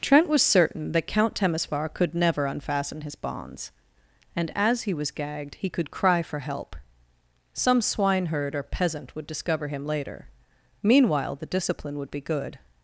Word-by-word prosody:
Trent 290 +5 +7
was 300 -3 +4
certain 165 -7 +4
that 165 -1 +1
Count 215 +1 +2
Temesvar 160 -4 -1
could 175 -2 0
never 170 -4 +2
unfasten 145 +2 -3
his 150 -1 -8
bonds. - - -8 0.6
And 170 -2 -2
as 230 +4 +2
he 200 - -1
was 150 -3 -3
gagged 145 -1 -7
he 190 - -3
could 170 -5 -4
cry 180 -3 +3
for 150 -2 -6
help. 140 - -7 0.8
Some 250 -1 +4
swineherd 180 -9 +1
or 140 - -2
peasant 165 -5 -3
would 155 -1 -8
discover 155 0 -2
him 140 0 -6
later. 150 -2 -5 0.5
Meanwhile 210 - +5
the - - -9
discipline 175 -5 -3
would 140 -1 -7
be 145 - -6
good. 145 0 -4
155 Hz, 165 wpm, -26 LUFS, 145-185 Hz, 0.8 s, Trent